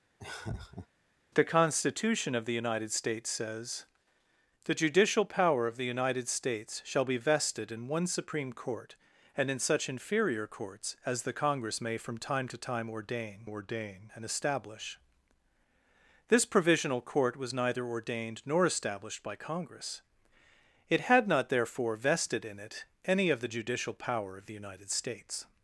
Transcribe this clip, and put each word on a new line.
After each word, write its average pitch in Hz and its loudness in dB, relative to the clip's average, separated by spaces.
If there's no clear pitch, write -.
The 151 8
Constitution 165 2
of 113 0
the 120 -2
United 113 -2
States 113 -2
says: 113 -6
"The 156 2
judicial 190 6
power 156 4
of 117 -2
the 127 -2
United 127 0
States - -4
shall 135 2
be 127 2
vested 117 0
in 117 -8
one 160 0
Supreme 151 -4
Court, 113 -8
and 135 2
in 131 -2
such 147 2
inferior 131 0
courts 101 -8
as 127 -2
the 127 -2
Congress 135 0
may 113 -2
from 117 -8
time 135 -2
to 120 -10
time 117 -4
ordain 110 -8
ordain 107 -8
and 113 -12
establish," 110 -4
This 233 6
provisional 160 4
court 127 2
was 127 -6
neither 123 0
ordained 117 -4
nor 165 4
established 104 -2
by 104 -6
Congress; - -8
it 165 4
had 240 6
not, 139 4
therefore, 117 2
vested 135 0
in 104 -12
it - -14
any 190 4
of 135 4
the 113 -4
judicial 117 -2
power 101 -4
of 98 -16
the 107 -12
United 98 -12
States. - -6